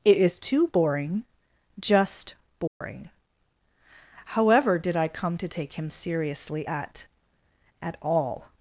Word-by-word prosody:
It 205 -1 +8
is 180 -2 +4
too 310 +6 +3
boring, 165 - 0 0.6
just 200 -1 +2 0.3
boring. - - -8 1.2
However 220 -4 +5
did 175 +1 -2
I 160 -1 +2
come 170 +2 -4
to 180 - -5
take 165 -4 -7
him 155 -1 -6
seriously 155 -2 -4
at - - -7 0.8
at - - -7
all! - - -1
175 Hz, 120 wpm, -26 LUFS, 160-200 Hz, 1.2 s, It